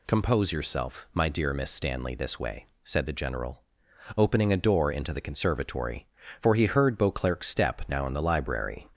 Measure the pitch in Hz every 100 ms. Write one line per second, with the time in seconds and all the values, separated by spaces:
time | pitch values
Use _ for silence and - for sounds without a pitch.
0 | - 110 104 117 98 78 - 67 64 -
1 | - 85 80 76 71 69 67 - 71 64
2 | 64 62 64 - 60 50 - _ - 78
3 | 67 71 69 65 62 62 _ _ _ _
4 | - - 107 113 104 95 110 92 73 71
5 | 67 71 - 71 92 67 71 65 60 58
6 | - _ - - 117 110 107 139 139 110
7 | 101 - 92 87 - - 78 - - 69
8 | 67 69 82 80 64 57 50 - -